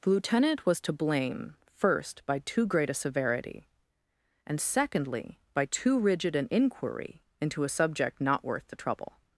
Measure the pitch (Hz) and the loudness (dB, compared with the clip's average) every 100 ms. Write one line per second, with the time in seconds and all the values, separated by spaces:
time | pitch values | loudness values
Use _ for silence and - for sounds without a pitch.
0 | - 196 - 233 294 311 - 170 - 151 | 4 2 2 2 4 2 0 0 -2 -2
1 | 156 147 127 - - - _ _ - - | 0 2 0 -4 -10 -14 _ _ 2 2
2 | - - - 139 - - 226 170 147 143 | -2 -10 -4 -4 -2 -2 0 0 0 -2
3 | 143 135 127 120 - - _ _ _ _ | -2 0 0 -2 -4 -14 _ _ _ _
4 | _ _ _ _ - 151 - 254 285 156 | _ _ _ _ -6 -4 0 0 0 -2
5 | 135 123 - - _ - 143 - 254 262 | -4 -6 -8 -18 _ -2 -2 0 2 2
6 | 202 180 175 147 135 220 269 - - - | 2 2 0 0 0 2 2 0 -6 -6
7 | - - _ _ 151 151 139 - 160 147 | -10 -16 _ _ -4 -2 -2 2 0 2
8 | 123 _ 135 139 131 95 - - - 107 | -2 _ 0 0 0 -6 -8 -8 -6 -4
9 | - _ _ | -8 _ _